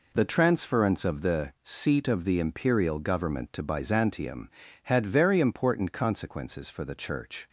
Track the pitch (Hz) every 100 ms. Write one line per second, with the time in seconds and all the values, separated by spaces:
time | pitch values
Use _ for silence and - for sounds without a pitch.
0 | _ - 107 - 170 170 - 123 104 90
1 | 95 73 90 82 71 _ - - 151 143
2 | 135 104 87 90 80 - 127 117 85 78
3 | 78 90 85 69 62 - 76 76 67 110
4 | 110 - 65 64 - - - - - 127
5 | 104 127 180 190 131 - 127 117 92 -
6 | 117 101 - - 64 - 67 - 69 69
7 | - 67 57 - -